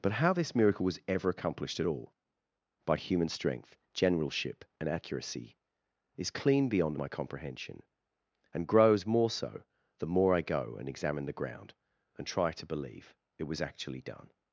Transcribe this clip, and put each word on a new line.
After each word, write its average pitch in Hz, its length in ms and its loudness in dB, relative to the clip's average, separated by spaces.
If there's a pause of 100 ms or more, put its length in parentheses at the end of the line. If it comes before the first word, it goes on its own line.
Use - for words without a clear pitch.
But 101 120 0
how 151 200 2
this 175 220 -2
miracle 104 280 4
was 92 240 0
ever 95 220 0
accomplished - 500 -4
at 82 80 0
all, 67 280 -4 (720)
by 78 120 2
human 85 320 0
strength, - 480 -6 (160)
generalship 78 720 0 (140)
and 78 100 -4
accuracy, 65 680 -6 (600)
is 92 140 -6
clean 139 380 4
beyond 80 300 2
my 69 120 -4
comprehension 67 760 -8 (680)
and 85 160 -4
grows 107 380 8
more 113 240 2
so - 320 -8 (360)
the - 80 -4
more 92 280 4
I 87 80 2
go 62 360 -4
and 64 100 -8
examine 71 380 -4
the 71 60 -6
ground 62 420 -8 (440)
and 73 80 -8
try 85 260 0
to - 140 -12
believe 71 480 -8 (240)
it 80 60 -6
was 78 180 -6
actually 69 380 -8
done. - 300 -14 (220)